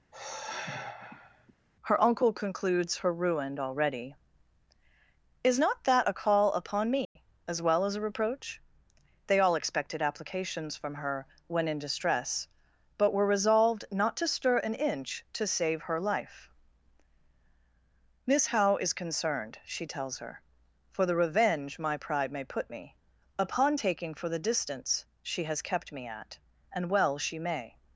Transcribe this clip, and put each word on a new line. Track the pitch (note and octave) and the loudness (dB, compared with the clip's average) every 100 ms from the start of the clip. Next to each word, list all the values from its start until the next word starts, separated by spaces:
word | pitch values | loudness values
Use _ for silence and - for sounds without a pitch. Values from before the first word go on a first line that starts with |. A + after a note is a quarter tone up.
| _ - - - - - - - - - - - - _ - _ _ _ | _ -16 -12 -10 -10 -8 -8 -8 -10 -14 -18 -20 -20 _ -20 _ _ _
Her | - G#3+ | 0 4
uncle | A#3 A#3 A#3+ | 4 6 2
concludes | - G3+ F3+ F#3+ F3+ E3+ - | 2 -6 -2 0 2 0 0
her | F3+ | 0
ruined | E3+ F3+ D#3+ C#3 C#3 | 2 0 0 -2 -2
already.' | C3+ C3 D3+ B2+ B2+ C#3 _ _ _ _ _ _ _ _ _ _ _ _ | -4 0 0 0 -10 -14 _ _ _ _ _ _ _ _ _ _ _ _
Is | B3+ B3 | 0 4
not | E4 B4 | 2 2
that | - B3+ A3 | 4 4 4
a | |
call | F#3+ G#3+ G3+ G#3 | 0 4 6 6
upon | F3+ - G3+ A3 | 2 -2 -2 0
me, | C4+ G#3 _ _ _ - | 0 -2 _ _ _ -8
as | E3 | -2
well | E3+ E3 | 2 4
as | G3 | 2
a | G3+ | -2
reproach? | G#3 G#3 A3 C4+ - - _ _ _ _ _ _ - | -4 -2 -2 -2 -10 -14 _ _ _ _ _ _ 0
'They | G3 | 4
all | F#3+ | 4
expected | D#3+ - D#3 C#3+ D3+ | 2 0 -4 -4 -2
applications | D3+ - D3+ F#3 F#3 - D#3 | -2 -2 -6 -6 -4 -6 -6
from | - D3 | -6 -8
her | D3 C#3+ C#3 C3+ _ _ | -6 -4 -4 -8 _ _
when | E3+ D#3+ | -2 0
in | D3+ | -2
distress | C#3+ - F3 C3 - - - _ _ _ _ - | -6 -2 0 0 0 -8 -8 _ _ _ _ 0
but | G#3 | 2
were | G3 | 4
resolved | G3+ G3+ G#3 A3 A3+ A3 - | 2 2 4 6 6 2 -4
not | F#3+ G#3+ - | 0 0 0
to | E4 | -4
stir | - C4 B3 | 0 2 2
an | A3 | 0
inch | A3 C#4+ C#3+ C3+ - _ | -2 -2 -2 -6 -12 _
to | - G#3 | -6 -4
save | - D#3+ D#3+ | 0 0 -2
her | - E3 | -2 -2
life.' | G3+ E3 - - - - _ _ _ _ _ _ _ _ _ _ _ _ _ _ _ _ - | 0 -2 -4 -18 -20 -20 _ _ _ _ _ _ _ _ _ _ _ _ _ _ _ _ 2
Miss | C#4 - | 2 4
Howe | A3+ G3+ G3+ | 2 4 2
'is | F3+ | -2
concerned,' | - E3+ - E3 C#3 A2 - | -4 -6 -2 -2 -2 -6 -14
she | - - D#3+ | -12 -8 -8
tells | D3 C3+ B2+ | -6 -6 -8
her, | A#2+ - _ _ _ _ _ | -12 -16 _ _ _ _ _
'for | - F3+ | 0 2
the | |
revenge | F3 E3+ E3 A3+ D3+ C#3 - | 4 2 4 4 2 -4 -4
my | D#3 D3 | -4 -4
pride | - D3 C3+ | -2 0 0
may | C#3 | -4
put | C3+ A3+ - | -6 -6 -6
me | A#2 E2 _ _ _ _ - | -10 -14 _ _ _ _ -4
upon | F#3 A#3 C#4 | -2 2 2
taking | D4 G3 E3 D#3+ | 2 0 -2 -6
for | D#3 E3+ | -6 -4
the | E3 F#3 | -2 -2
distance | A#3 - C3 - - - _ | -2 -4 -8 -4 -6 -6 _
she | - - | -8 -6
has | D#3 D3+ | -4 -4
kept | - F3 - | -2 -4 -4
me | C#3+ B2 | -10 -8
at' | G#2+ - - _ _ _ | -10 -12 -20 _ _ _
and | F#3 F3+ | -4 2
well | G3 D#3+ D3 | 4 4 2
she | - D#3+ | -4 -4
may. | E3+ D3+ A2+ _ _ | -4 -4 -6 _ _